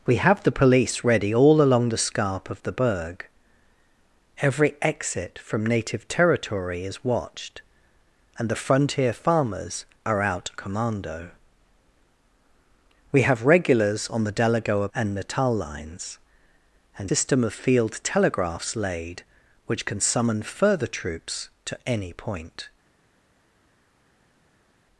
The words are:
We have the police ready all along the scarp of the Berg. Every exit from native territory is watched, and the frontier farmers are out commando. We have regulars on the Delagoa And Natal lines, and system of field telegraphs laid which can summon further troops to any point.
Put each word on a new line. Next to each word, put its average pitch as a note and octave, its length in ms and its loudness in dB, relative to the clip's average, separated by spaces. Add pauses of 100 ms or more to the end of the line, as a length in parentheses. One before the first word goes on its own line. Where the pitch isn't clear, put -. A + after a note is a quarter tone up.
We B2+ 80 4
have F#3 260 4
the D3+ 100 2
police B2+ 520 4
ready G#2+ 320 2
all D3+ 260 8
along B2 280 4
the A2 80 -2
scarp G2 520 -4
of - 140 -12
the G#2 80 -4
Berg. F#2 560 -4 (1120)
Every C#3+ 400 2
exit - 640 -4
from A2 200 -4
native A2+ 440 -2
territory F#2+ 760 0
is G2 200 -10
watched, - 560 -4 (800)
and A#2 100 -2
the A2 60 0
frontier C3+ 580 0
farmers G#2 720 -2 (180)
are A2 160 0
out G2 340 -2
commando. G2 800 -6 (1800)
We C3 120 4
have A#2 220 0
regulars A#2+ 640 4
on A2+ 160 -2
the G#2+ 80 -2
Delagoa A2 640 0
And G#2 220 -4
Natal B2 360 -2
lines, D#2 680 -8 (760)
and G2 160 -6
system B2 400 2
of G#2+ 80 -4
field A#2+ 500 2
telegraphs F#2 720 -2
laid F2+ 460 -6 (460)
which - 180 -4
can G#2 160 -6
summon A#2 400 0
further G3 460 0
troops - 640 -10 (140)
to - 200 -10
any G2+ 300 -4
point. - 560 -12 (2250)